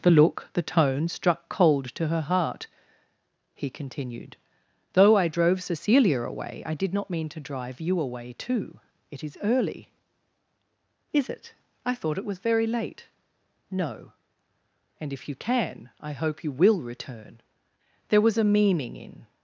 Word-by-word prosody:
The 175 - +6
look, 155 -1 +6
the 175 - +1
tone, 150 -1 +2
struck 170 -1 0
cold 150 -8 +4
to 165 - -1
her 165 0 0
heart. 180 +3 -1 0.9
He 140 - -5
continued 130 -3 -9 0.6
"Though 205 +3 +8
I 180 -3 +3
drove 170 +3 +2
Cecilia 180 - +3
away, - - -7
I 155 - -3
did 190 +4 -3
not 200 -1 -2
mean 165 -3 -3
to 160 +1 -10
drive 130 -2 -8
you 180 +2 0
away 125 -3 -6
too. 245 - -4 0.3
It 145 - -10
is 150 -2 -8
early." 245 +4 0 1.2
"Is 290 -3 +2
it? - - -10 0.3
I 250 0 0
thought 160 -10 -3
it 195 - -4
was 200 -5 -5
very 225 +3 +2
late." 230 0 -4 0.6
"No 180 - -5 0.9
and 145 -2 -5
if 135 - -9
you 145 - -5
can, 225 - -2
I 150 -1 -7
hope 155 +1 -3
you 150 - -2
will 190 +8 +5
return." 120 -2 -11 0.7
There 210 0 +6
was 225 0 +3
a 210 -2 +4
meaning 190 - +2
in - - -16
165 Hz, 155 wpm, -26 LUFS, 140-200 Hz, 1.2 s, Though